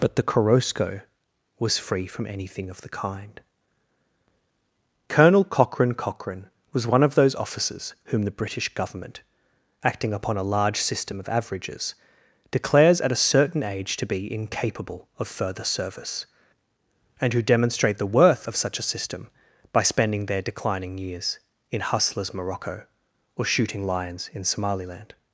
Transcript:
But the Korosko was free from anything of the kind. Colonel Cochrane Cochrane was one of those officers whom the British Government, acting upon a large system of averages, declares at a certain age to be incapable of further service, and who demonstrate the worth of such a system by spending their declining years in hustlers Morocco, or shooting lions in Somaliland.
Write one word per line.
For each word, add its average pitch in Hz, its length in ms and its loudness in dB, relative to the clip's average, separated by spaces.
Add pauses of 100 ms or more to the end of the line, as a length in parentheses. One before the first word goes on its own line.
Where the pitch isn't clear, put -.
But 131 140 0
the 127 80 2
Korosko 107 760 2 (580)
was 113 180 0
free 95 300 -2
from 110 180 -6
anything 98 460 -8
of 90 100 -16
the - 80 -16
kind. 101 500 -10 (1700)
Colonel 180 360 8
Cochrane 123 500 2
Cochrane 98 540 -8 (260)
was 117 140 0
one 123 160 6
of 143 100 4
those 139 220 6
officers - 580 -6 (120)
whom 110 180 0
the 101 160 -4
British - 300 -4
Government, - 500 -8 (640)
acting 117 300 0
upon 104 240 -2
a 98 140 -2
large 104 280 2
system - 400 -4
of 95 80 -12
averages, - 680 -6 (560)
declares 160 500 6
at 131 100 0
a 120 120 0
certain 143 380 4
age 98 360 -6
to 113 100 -4
be 104 260 -4
incapable 107 760 -6 (100)
of 117 80 -2
further 95 380 -6
service, - 600 -6 (960)
and 123 120 2
who 117 100 2
demonstrate 117 560 4
the 101 140 -2
worth 170 340 6
of 113 140 -6
such - 220 -4
a - 100 -4
system - 400 -8 (420)
by 110 120 4
spending 107 420 0
their 98 160 -2
declining 95 560 -4
years 90 420 -6 (320)
in 113 80 -4
hustlers - 540 -2
Morocco, 92 500 -8 (540)
or 113 80 -2
shooting 104 420 -2
lions 90 460 -4
in 98 100 -8
Somaliland. 95 720 -4 (180)